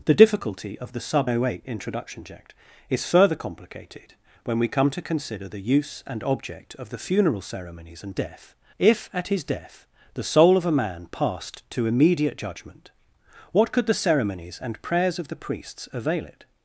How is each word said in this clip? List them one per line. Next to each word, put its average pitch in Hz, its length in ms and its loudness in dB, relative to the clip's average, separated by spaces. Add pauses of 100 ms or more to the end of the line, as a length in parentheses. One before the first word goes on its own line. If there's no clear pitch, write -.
The 151 100 4
difficulty 110 640 4
of - 140 -10
the 120 60 -6
sub 139 300 0
hundred 123 220 0
eight 90 180 -4
INTRODUCTION. 113 580 -8
ject - 300 -18 (340)
is 127 160 -2
further 175 320 4
complicated - 760 -12 (320)
when 117 120 0
we 117 100 2
come 139 220 2
to 165 120 -8
consider 104 480 -6
the 101 100 -10
use 131 460 0
and 117 180 -8
object - 520 -4
of 120 120 -12
the 110 100 -10
funeral 175 440 2
ceremonies 85 600 -12
and 98 140 -8
death. - 400 -6 (240)
If 220 360 2
at 180 160 -6
his 196 160 -2
death - 400 -8 (280)
the 117 100 -6
soul 180 340 6
of 170 80 0
a 165 100 2
man 90 300 -2
passed - 640 -6
to 117 160 0
immediate 143 500 4
judgment, - 560 -12 (600)
what 220 180 4
could 240 140 2
the 214 80 2
ceremonies 101 680 0
and 113 200 -6
prayers 175 380 0
of 147 100 -10
the 147 80 -8
priests - 560 -10
avail 123 320 -4
it? - 180 -20 (200)